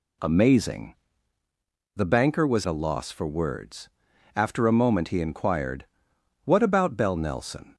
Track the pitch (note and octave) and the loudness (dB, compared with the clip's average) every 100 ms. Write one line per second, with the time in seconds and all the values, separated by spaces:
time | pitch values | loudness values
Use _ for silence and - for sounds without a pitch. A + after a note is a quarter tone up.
0 | _ _ E2 E2+ B2 B2+ - G#1 A1 - | _ _ 0 4 4 4 2 -10 -14 -20
1 | _ _ _ _ _ _ _ _ _ - | _ _ _ _ _ _ _ _ _ -4
2 | F2+ A#2+ C#3 D#3 D3+ A2+ F#2 D#2 D#2 C#2+ | 2 4 4 2 0 2 0 -2 -2 -4
3 | - - D#2+ D#2 D#2+ A1 G#1 - - _ | -6 -8 -6 -2 -2 -4 -12 -18 -20 _
4 | _ _ _ - G#2+ - A2+ A2+ A#2+ G2 | _ _ _ -4 -2 2 2 4 4 2
5 | E2 F#2 D#2+ D2 G#2 E2+ C2 C2+ - _ | 0 -2 -2 -2 -2 -2 -4 -8 -14 _
6 | _ _ _ _ - F#3+ A3+ F#3+ F3+ A#2+ | _ _ _ _ 0 2 2 0 -2 -2
7 | G#2 E2+ D#2 B1+ - - - | -2 0 -4 -6 -10 -16 -18